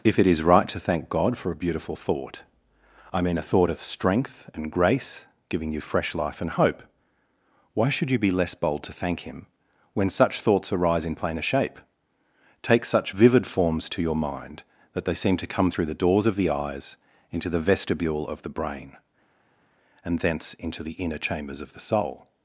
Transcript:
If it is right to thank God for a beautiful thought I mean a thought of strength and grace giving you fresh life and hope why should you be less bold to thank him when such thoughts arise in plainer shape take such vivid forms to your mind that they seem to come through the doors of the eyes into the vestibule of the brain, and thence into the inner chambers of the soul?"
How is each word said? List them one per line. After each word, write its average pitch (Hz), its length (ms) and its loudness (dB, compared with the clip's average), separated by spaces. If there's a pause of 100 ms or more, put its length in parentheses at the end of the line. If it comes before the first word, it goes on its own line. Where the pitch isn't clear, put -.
If 107 140 4
it 101 80 6
is 85 160 6
right 87 280 6
to 95 100 -8
thank 82 300 -2
God 101 280 0
for 92 140 -6
a 80 100 -8
beautiful 80 340 -4
thought 69 460 -6 (720)
I 92 80 0
mean 87 180 0
a 85 40 -2
thought 90 280 4
of 80 100 -4
strength - 760 -2
and 78 180 -8
grace 95 540 2 (240)
giving 80 240 -4
you 76 80 -6
fresh - 340 -4
life 76 240 -4
and 85 120 -6
hope 123 300 0 (920)
why 117 160 2
should 139 200 -2
you 127 80 2
be 98 140 2
less 90 220 0
bold 76 300 -2
to - 100 -14
thank 87 260 -4
him 71 280 -14 (440)
when 98 180 0
such - 300 2
thoughts 101 320 2
arise 85 320 2
in 80 120 -4
plainer 80 260 -4
shape - 360 -2 (840)
take 120 240 4
such - 260 0
vivid 117 340 6
forms 80 460 0
to - 120 -4
your 80 140 0
mind 71 460 -6 (320)
that 92 100 -4
they 87 120 -2
seem 95 220 0
to - 160 -10
come 92 180 2
through 85 160 -2
the 76 160 -6
doors 95 260 4
of 101 80 0
the 95 140 0
eyes 71 480 -6 (340)
into 87 180 -6
the 82 160 -2
vestibule 80 640 0
of 76 160 -8
the - 60 -10
brain, 71 480 -8 (1080)
and 87 140 -2
thence 82 360 -2
into 80 280 -8
the 80 100 -8
inner 82 260 -6
chambers 71 420 -6
of 71 120 -14
the - 60 -18
soul?" 87 480 -4 (180)